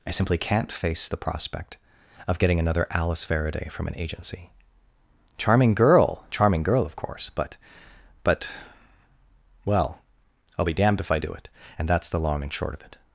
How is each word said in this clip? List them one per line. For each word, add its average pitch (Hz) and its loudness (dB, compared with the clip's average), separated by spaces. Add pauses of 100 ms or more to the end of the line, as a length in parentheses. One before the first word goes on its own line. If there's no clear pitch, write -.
I - -6
simply 92 0
can't - -2
face - -2
the - -2
prospect - -6 (500)
of 90 0
getting 87 4
another 82 0
Alice 85 -2
Faraday 78 -4
from 82 -8
an 78 -8
agency. 87 -8 (880)
Charming 117 4
girl, 120 4
charming 98 2
girl, 95 2
of 76 -8
course, - -8
but... - -6 (680)
but... - 0 (1160)
well, 95 0 (560)
I'll 87 2
be 82 0
damned 98 2
if 82 -2
I 80 2
do - -4
it, - -16 (300)
and 80 -2
that's 87 2
the 85 -2
long 73 0
and 69 -8
short - -6
of - -16
it!" - -20 (160)